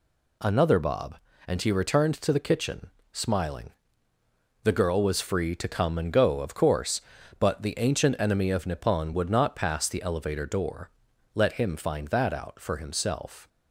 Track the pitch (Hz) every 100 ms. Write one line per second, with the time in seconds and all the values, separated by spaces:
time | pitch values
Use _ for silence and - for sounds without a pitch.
0 | _ _ _ _ 107 104 160 98 73 52
1 | - - _ _ - 90 110 95 92 147
2 | 156 151 - 143 - 160 - - - _
3 | _ - - 101 78 67 - _ _ _
4 | _ _ _ _ _ _ 110 101 90 92
5 | 101 92 - 92 85 85 - - 85 82
6 | 82 127 117 69 71 - 160 76 64 -
7 | - - - - 101 - 101 - 120 143
8 | 143 - 104 98 95 95 92 85 117 87
9 | 78 82 85 113 143 - 90 76 - -
10 | 90 82 78 76 73 98 85 - - _
11 | _ _ _ 104 104 - 113 76 82 76
12 | 73 117 120 71 - - - 76 73 -
13 | 104 - - - - _ _